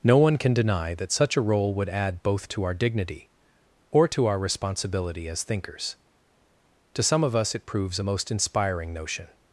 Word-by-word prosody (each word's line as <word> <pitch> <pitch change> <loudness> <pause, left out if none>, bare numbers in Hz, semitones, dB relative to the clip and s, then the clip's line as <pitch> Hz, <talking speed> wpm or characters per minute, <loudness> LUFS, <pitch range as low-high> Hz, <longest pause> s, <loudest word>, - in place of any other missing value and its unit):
No 120 +2 +8
one 155 +1 +7
can 130 -1 +2
deny 100 -8 +1
that 95 +2 -7
such 145 -1 +3
a - - +5
role 105 -3 +2
would 100 -2 -2
add 95 -1 -3
both 100 -1 -1
to 105 0 -4
our 90 0 -1
dignity 110 0 -3 0.6
or 155 +3 +7
to 135 -5 +1
our 100 -3 +1
responsibility 95 -3 -3
as 80 +2 -3
thinkers. 105 -5 -5 1.0
To - - 0
some 155 0 +5
of 135 -6 +1
us 110 -2 +2
it 115 - -8
proves 95 -2 -3
a - - -2
most 100 -1 -2
inspiring 95 -5 0
notion. 80 -1 -6
100 Hz, 190 wpm, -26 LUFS, 90-115 Hz, 1.0 s, No